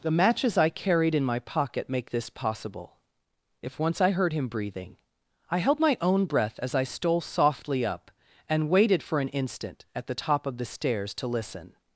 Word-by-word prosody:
The 160 - -1
matches 210 +7 +3
I 160 - +6
carried 165 -2 +2
in 150 -3 +2
my 120 -2 0
pocket 125 +3 -3
make 130 -2 -3
this 120 -1 -3
possible 110 -4 -6 0.6
if 130 +3 -10
once 165 +4 0
I 185 +1 +6
heard 180 -3 +1
him 145 -5 -1
breathing. 105 -5 -7 0.5
I 175 - +2
held 280 - +2
my 310 -6 +4
own 190 +3 +3
breath 110 - 0
as 125 +1 -5
I 135 -2 +3
stole 170 +6 0
softly 145 -5 +1
up, 110 - -5 0.4
and 155 -1 +1
waited 190 -1 +5
for 155 - -1
an 135 -1 -2
instant 135 -2 -6
at - - -7
the - - -4
top 145 -1 0
of 130 -3 -5
the 125 - -3
stairs 105 -2 -3
to 125 - -5
listen. 120 -3 -6
145 Hz, 195 wpm, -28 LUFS, 125-170 Hz, 0.6 s, I